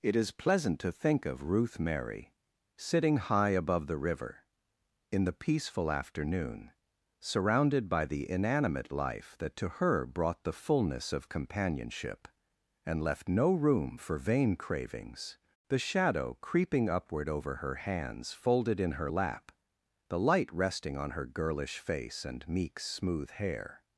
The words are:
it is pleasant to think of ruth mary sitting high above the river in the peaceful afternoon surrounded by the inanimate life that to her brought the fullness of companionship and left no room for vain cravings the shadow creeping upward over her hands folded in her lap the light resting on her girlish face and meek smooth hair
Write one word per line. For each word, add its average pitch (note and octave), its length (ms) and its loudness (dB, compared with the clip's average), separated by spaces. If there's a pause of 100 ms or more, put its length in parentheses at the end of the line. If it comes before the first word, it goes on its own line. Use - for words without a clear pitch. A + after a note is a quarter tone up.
it G#2+ 140 2
is A2+ 160 4
pleasant D#3 480 2
to F2+ 120 0
think D3+ 360 2
of C2+ 160 -4
ruth G#2+ 360 2
mary C2 540 -2 (420)
sitting D#3+ 420 2
high G2+ 340 4
above F2 340 2
the D2+ 140 -2
river C#2 460 -4 (680)
in G2 140 2
the F2 140 -2
peaceful A#2+ 520 0
afternoon D2 800 -2 (480)
surrounded A#2+ 680 2
by E2 180 2
the C#2+ 220 -4
inanimate G2 640 0
life C2+ 460 -4
that D#2+ 200 -6
to F2+ 120 -2
her G2+ 380 0
brought E2 360 0
the E2 100 -2
fullness F#2+ 600 0
of C#2+ 160 -4
companionship C#2+ 1000 -4 (560)
and D#2+ 200 -2
left D#2 260 -2
no B2 240 4
room C3 420 2
for D#2 220 -4
vain A2 380 2
cravings A#1+ 800 -8 (320)
the C3+ 80 2
shadow G2 640 0
creeping D3+ 480 2
upward D#2+ 400 -2
over C#2+ 280 -2
her C2+ 180 -4
hands C2 580 -6
folded A#2 460 2
in F2 140 2
her D2 180 -2
lap E2+ 420 -2 (560)
the F2 120 -2
light D3 340 4
resting E2+ 420 -2
on C#2 160 -4
her C#2 140 -4
girlish D2 520 -2
face B1+ 460 -6
and B1+ 240 -8
meek E2+ 320 -2
smooth E2+ 520 -4
hair D#2 520 -6 (140)